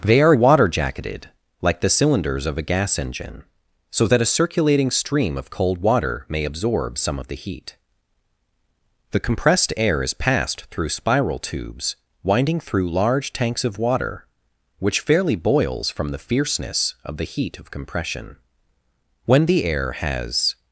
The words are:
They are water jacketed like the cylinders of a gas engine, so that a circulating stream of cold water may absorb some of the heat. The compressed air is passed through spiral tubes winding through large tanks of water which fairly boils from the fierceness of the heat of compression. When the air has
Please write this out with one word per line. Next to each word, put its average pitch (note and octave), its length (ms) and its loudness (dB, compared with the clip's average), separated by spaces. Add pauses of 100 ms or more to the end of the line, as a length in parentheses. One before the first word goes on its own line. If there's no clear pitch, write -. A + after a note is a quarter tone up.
They A2+ 180 6
are D#3+ 140 8
water B2+ 340 6
jacketed D#2 600 -4 (360)
like F2 180 2
the G2 100 2
cylinders D#2 560 2
of D2 100 -2
a D#2+ 60 -4
gas F#2+ 340 -2
engine, - 460 -8 (480)
so - 160 2
that A#2 140 4
a A#2 100 0
circulating D3+ 580 2
stream A2+ 480 -2
of C2+ 140 -10
cold F#2 260 0
water F2 500 0
may D#2 160 -2
absorb D2 540 -2
some C#2 220 -2
of C2 100 -8
the - 80 -8
heat. - 420 -12 (1300)
The G2+ 80 -2
compressed - 580 0
air F#2+ 240 0
is C2 140 -4
passed - 520 -2
through D#2 240 -4
spiral A2+ 500 0
tubes A#1 560 -8 (260)
winding C#3 380 2
through F#2 320 0
large A2+ 400 0
tanks A#2+ 320 -2
of G#2 140 -4
water A#2 480 -2 (520)
which - 220 0
fairly E3 340 2
boils E2+ 560 0
from D2+ 200 -4
the C#2 140 -8
fierceness - 720 -2 (100)
of D2+ 120 -8
the E2 80 -4
heat - 340 -6
of - 140 -20
compression. C#2 640 -8 (880)
When D3 220 6
the F3 180 2
air C#2+ 280 0
has B1 600 -4 (180)